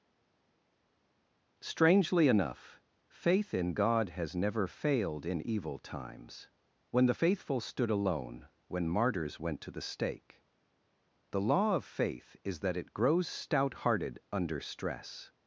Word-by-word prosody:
Strangely 170 -1 +5
enough, 95 - +1 0.3
faith 190 +4 +1
in 90 -1 0
God 110 +1 +2
has 85 -1 -5
never 100 +1 0
failed 105 - -1
in 85 0 -3
evil 95 -11 -3
times, - - -12 0.4
when 125 +1 +5
the 125 - +4
faithful 165 -4 +1
stood 115 0 -2
alone, 75 - -2 0.2
when 90 -2 -2
martyrs 90 - 0
went 80 -3 -4
to - - -10
the - - -9
stake. - - -5 0.9
The 100 -1 -1
law 195 - +4
of 165 - -1
faith - - -4
is 90 -5 -5
that 90 -2 -1
it 90 - -7
grows 155 - +3
stout 140 -4 0
hearted - - +1
under 85 -7 -2
stress. - - -7
100 Hz, 130 wpm, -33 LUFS, 85-135 Hz, 0.9 s, Strangely